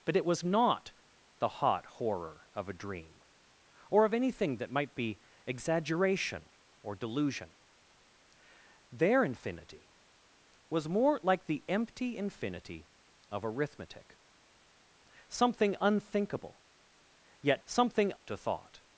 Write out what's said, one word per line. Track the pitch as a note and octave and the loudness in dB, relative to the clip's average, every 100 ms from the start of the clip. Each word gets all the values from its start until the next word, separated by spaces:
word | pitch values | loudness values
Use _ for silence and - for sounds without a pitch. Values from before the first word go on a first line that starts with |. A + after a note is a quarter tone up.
But | - | 2
it | F3 | 2
was | D#3+ E3+ | 2 0
not | F3 G3+ A#3+ C3+ - - - _ _ _ | 2 2 2 0 -6 -20 -20 _ _ _
the | A#2 | -2
hot | - C3+ F2+ | 2 2 2
horror | - - A#2 F#2+ D#2+ D2+ - | -2 -4 -2 -2 -4 -12 -12
of | G#2+ F#2 | -10 -8
a | |
dream | F2+ G2+ F#2 D#2+ - _ _ _ _ _ - - | -8 -8 -8 -10 -20 _ _ _ _ _ -20 0
or | G3+ | 4
of | G#3+ | 4
anything | A3+ C4 - F3 A#2 | 2 -2 0 -2 -2
that | G2 | -4
might | C3 D3 | -4 -4
be | - A#2 G2+ - - | -4 -4 -6 -14 -14
exaggeration | - B2+ - E3 D3+ E3 F#3+ F#3+ - D#2 - _ _ _ | -10 -6 -2 -2 0 0 2 0 -4 -8 -14 _ _ _
or | G#2+ | -10
delusion. | G2+ A#2 B2+ D3 - F2 _ _ _ _ _ _ _ _ - - - - - _ | -6 -4 0 0 -2 -12 _ _ _ _ _ _ _ _ -20 -20 -20 -20 -20 _
Their | A#2 F3 C4 | 2 4 4
infinity | F#3+ A#2+ A2+ E2 D#2 - - _ _ _ _ _ _ _ _ | 2 -2 -8 -8 -14 -20 -20 _ _ _ _ _ _ _ _
was | D#3+ D3+ | -4 -2
more | G3 C4+ D4 | 2 2 2
like | F#3 F#3 | 2 0
the | - D3+ - | 0 -4 -2
empty | F#3+ A#3 - B3 A3 | -2 -2 -4 -6 -4
infinity | G3+ - G#2 F2+ - E2 - _ _ _ _ | -6 -4 -6 -6 -10 -14 -14 _ _ _ _
of | G#2 | -6
arithmetic, | A2 A#2 D3 - F#2 G2+ - - _ _ _ _ _ _ _ _ - - - | -4 -2 -4 -6 -16 -16 -20 -20 _ _ _ _ _ _ _ _ -20 -20 -14
something | - B3 - G3+ F#3 | 2 2 4 0 2
unthinkable, | G3+ G#3 - G#3 G3+ - D#2 - _ _ _ _ _ _ _ _ | 2 2 0 -2 -2 -6 -8 -18 _ _ _ _ _ _ _ _
yet | C#3+ C3 | 0 0
something | - - B3 - G3+ - | 0 2 4 4 2 0
to | - G#2 | -8 -6
thought. | - F#2 - - _ | -4 -4 -8 -20 _